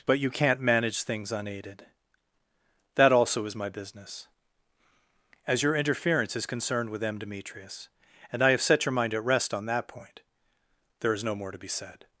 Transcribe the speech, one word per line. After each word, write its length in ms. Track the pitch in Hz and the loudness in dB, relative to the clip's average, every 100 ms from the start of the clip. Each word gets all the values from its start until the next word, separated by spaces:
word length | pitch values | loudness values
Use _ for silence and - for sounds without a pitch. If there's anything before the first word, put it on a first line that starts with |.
"But 140 | - 139 | 2 2
you 100 | 135 | 0
can't 300 | - 147 127 | 2 4 4
manage 440 | 127 117 113 107 | 4 4 2 -4
things 280 | - 110 101 | -4 -6 -4
unaided." 540 | 110 104 101 95 98 - _ _ _ _ _ _ _ _ _ _ | -6 -6 -10 -12 -16 -20 _ _ _ _ _ _ _ _ _ _
"That 160 | - 139 | 6 8
also 340 | 127 117 117 | 8 4 0
is 100 | 107 | -6
my 140 | 104 101 | -6 -8
business. 580 | 98 98 101 98 - - _ _ _ _ _ _ _ _ _ _ _ - | -8 -12 -16 -16 -16 -18 _ _ _ _ _ _ _ _ _ _ _ -2
As 160 | 127 | 0
your 120 | 147 | 2
interference 600 | 156 147 135 170 160 107 | 2 0 0 2 0 0
is 100 | 117 | -4
concerned 440 | - 120 - 123 117 | -6 -6 -2 -2 -4
with 140 | 107 | -4
M. 160 | 110 104 | -4 -4
Demetrius, 680 | 104 101 - - 95 - - _ _ _ - | -8 -10 -12 -16 -16 -16 -16 _ _ _ -10
and 120 | 117 | 4
I 80 | 131 | 4
have 100 | 127 | 4
set 240 | - 151 | 4 4
your 80 | 143 | 4
mind 200 | 127 117 | 0 0
at 100 | 110 | -2
rest 300 | 117 131 - | 2 0 0
on 120 | 104 | -4
that 220 | 110 120 - | -2 -4 -4
point, 340 | - - - _ _ _ _ _ _ _ _ | -16 -18 -20 _ _ _ _ _ _ _ _
there 140 | 117 | -2
is 100 | 104 | -2
no 120 | 113 | -4
more 160 | 101 98 | -6 -8
to 60 | 92 | -12
be 100 | 95 | -8
said." 380 | - 95 - - _ | -8 -10 -18 -20 _